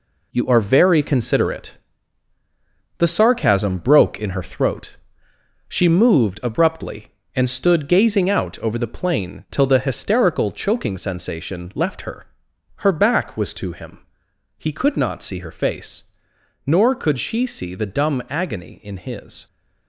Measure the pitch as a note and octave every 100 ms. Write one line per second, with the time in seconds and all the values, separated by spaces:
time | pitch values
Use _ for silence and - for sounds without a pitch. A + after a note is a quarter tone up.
0 | _ _ _ A#2+ A#2+ A#2+ G2+ C3 F#3 E3
1 | C#3+ C3+ A2+ C3+ F2 - - - _ _
2 | _ _ _ _ _ _ _ _ _ _
3 | E3+ - A3+ A#3+ B2+ G2 G2+ F#2 A#2 D3
4 | G#2 - G#2 F#2 - - B2 - - -
5 | _ _ _ _ _ _ _ - F3 E3
6 | A#3+ E3 G#2+ F#2 A#2+ A2+ E3 - F2+ D#2+
7 | - _ _ - B2+ - F3 E3+ C#3+ F3
8 | A3+ G3+ F3+ G3 F2+ - A2+ A2+ A#2+ -
9 | F3+ C#3 F2+ E2 - - C3+ C3 C3+ -
10 | - A#3 G3 - G#2+ - - A#3 A#2 F#2+
11 | G2+ F2+ - E2 - F2+ F2 A2+ F3+ -
12 | - - - _ _ _ _ - G3+ D#3
13 | G#3+ G#3 - - G2+ - F2+ E2 E2 -
14 | _ _ _ _ _ _ D#3 C#3+ C#4+ C#4
15 | A#2 D#2+ - F#2 E2+ - C3+ E2+ - -
16 | _ _ _ _ _ _ - E3 A#3 A#3+
17 | D#3+ C3 - A3+ B3+ - F2 F#2 G2+ C3+
18 | D3+ C3+ - D3 F3 G2 F2 - G2+ G2
19 | B2+ G2+ - - - _ _ _